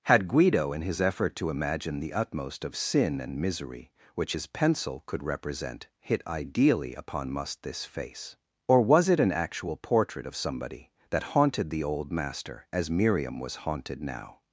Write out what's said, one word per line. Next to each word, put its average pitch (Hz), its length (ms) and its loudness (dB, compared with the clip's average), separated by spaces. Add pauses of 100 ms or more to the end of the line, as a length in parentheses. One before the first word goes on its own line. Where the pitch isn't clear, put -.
Had 107 240 6
Guido, 104 460 4
in 78 80 -4
his 87 180 -2
effort 92 380 2
to 87 120 -2
imagine 73 500 -2
the 76 140 -6
utmost 76 520 -4
of 71 100 -6
sin 82 460 0
and 65 160 -6
misery, 71 540 -4 (240)
which 82 180 -2
his - 160 -4
pencil 156 600 0
could 73 160 -6
represent, 71 640 -6 (120)
hit - 280 -2
ideally 80 680 0
upon 67 360 -6
must 71 320 -6
this - 220 -8
face? - 520 -12 (300)
Or 127 140 8
was 160 280 6
it 170 100 4
an 107 120 4
actual 80 460 -4
portrait 104 480 0
of 69 100 -10
somebody, 64 560 -6 (200)
that - 240 -2
haunted 139 340 2
the 78 140 -2
old 76 280 -2
master, 71 600 -6
as 85 180 0
Miriam 82 500 2
was 64 180 -8
haunted 71 440 -6
now? 60 380 -10 (140)